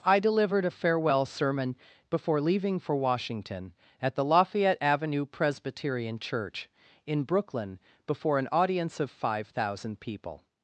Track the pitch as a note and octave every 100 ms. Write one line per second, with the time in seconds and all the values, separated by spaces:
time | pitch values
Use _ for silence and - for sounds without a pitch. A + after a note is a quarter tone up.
0 | F#3 G3+ G#3+ G#3+ G#3 G3+ F3+ - E3+ E3
1 | D#3+ C3+ C3+ - C#3 C#3 B2+ B2+ - -
2 | _ E3 - D3+ D3+ G3 G3 F#3 - C#3+
3 | C3 B2 - A2+ - F#2+ F#2 _ _ _
4 | C3 - C#3 E3 F#3 G#3 G3 - C#3+ C#3+
5 | D#3 C#3+ C#3+ - D3+ C#3 C3+ - D3 B2+
6 | A2+ A2+ - B2 G2 - - _ _ _
7 | - D3+ C3 F#3 G3+ B2 G2 F#2+ _ _
8 | - D3 D#3+ C#3 C3 D#3 F#3 F#3 E3 -
9 | C#3 - B2 G#2+ G#2 - G#2 G2+ A2+ G#2
10 | - G2+ E2+ D2+ _ _